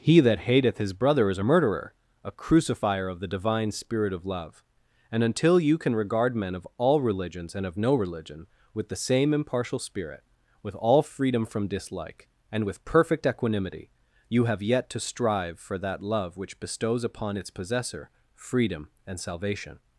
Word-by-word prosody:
"He 160 +2 +9
that 115 -3 +3
hateth 125 -3 +5
his 100 -3 -2
brother 130 +2 +4
is 95 - -2
a 100 - -3
murderer," - - +3 0.3
a - - -9
crucifier 105 -12 +2
of 90 -2 -8
the 100 - -6
divine 110 +3 -1
Spirit 105 -2 -2
of 90 0 -7
Love; 90 -5 -8 0.5
and 115 +1 +1
until 160 +11 +5
you 155 -1 +4
can 125 -7 -1
regard 115 +3 +1
men 95 -4 -3
of 90 - -11
all 135 +5 +4
religions 90 -7 -3
and 95 -1 -5
of 90 - -9
no 125 +7 +3
religion 80 - -5 0.3
with - - -6
the - - -6
same 135 +4 +3
impartial 130 -5 -1
spirit, - - -8 0.4
with - - -9
all 115 +7 +6
freedom 130 -6 -1
from 110 -3 -4
dislike, 100 -8 -9 0.2
and 110 -1 -1
with 95 -2 -7
perfect 160 -1 +3
equanimity, 110 -8 -2 0.4
you 120 +1 +3
have 105 -4 -1
yet 125 +4 +1
to 120 - -5
strive 100 -7 -2
for 95 -2 -6
that 95 -1 -5
Love 100 -4 -3
which 95 -2 -10
bestows 115 +1 -2
upon 110 -3 -5
its 95 - -8
possessor 120 +6 -5 0.2
freedom 100 -12 -2 0.2
and 95 -2 -9
salvation. 100 +2 -6
110 Hz, 175 wpm, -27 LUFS, 95-125 Hz, 0.5 s, He